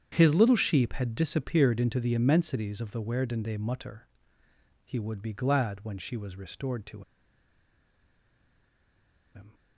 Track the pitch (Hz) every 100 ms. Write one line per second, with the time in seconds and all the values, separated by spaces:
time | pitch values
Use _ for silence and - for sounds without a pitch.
0 | _ - 165 160 233 240 - 143 120 -
1 | 120 117 165 156 - 165 131 117 120 127
2 | 120 117 123 165 - 117 104 101 113 117
3 | 107 123 127 117 110 107 107 127 117 110
4 | _ _ _ _ _ _ _ _ _ 123
5 | 107 104 110 101 127 143 113 101 107 98
6 | - 113 104 92 95 - 135 123 - 101
7 | - _ _ _ _ _ _ _ _ _
8 | _ _ _ _ _ _ _ _ _ _
9 | _ _ _ 95 104 _ _